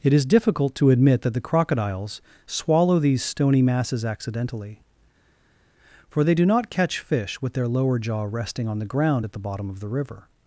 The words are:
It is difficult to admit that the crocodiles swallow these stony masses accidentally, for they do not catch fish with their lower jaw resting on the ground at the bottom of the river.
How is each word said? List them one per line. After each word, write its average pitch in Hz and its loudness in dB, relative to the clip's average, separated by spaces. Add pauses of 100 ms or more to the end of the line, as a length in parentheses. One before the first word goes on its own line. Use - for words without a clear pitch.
It 139 4
is 143 4
difficult 147 2
to 139 4
admit 127 6
that 120 -2
the 120 -2
crocodiles 107 -2 (260)
swallow 175 2
these 143 2
stony 135 2
masses 127 0
accidentally, 110 -8 (1300)
for 156 0
they 175 4
do 170 4
not 220 2
catch - -2
fish - -4
with 127 -4
their 123 -2
lower 127 0
jaw 107 -4
resting 117 -6
on 107 -4
the 107 -4
ground 135 0
at 104 -8
the 107 -10
bottom 98 -6
of 98 -12
the 104 -10
river. 135 -8 (180)